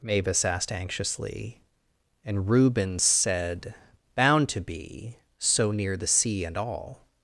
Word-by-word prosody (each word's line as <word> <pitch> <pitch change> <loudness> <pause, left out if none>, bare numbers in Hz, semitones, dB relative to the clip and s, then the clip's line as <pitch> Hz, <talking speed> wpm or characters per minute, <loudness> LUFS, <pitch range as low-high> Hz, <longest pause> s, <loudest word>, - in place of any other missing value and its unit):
Mavis 100 -6 0
asked 90 -1 -2
anxiously. 90 0 -7 0.6
And 100 -2 -5
Reuben 115 -7 +2
said: 90 -1 +2 0.4
"Bound 145 +2 +4
to 105 - -4
be, 105 +7 -14 0.2
so 110 -3 +2
near 95 -2 -4
the - - -8
sea 105 -8 +3
and 85 - -11
all." - - -9
100 Hz, 125 wpm, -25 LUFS, 90-115 Hz, 0.6 s, Bound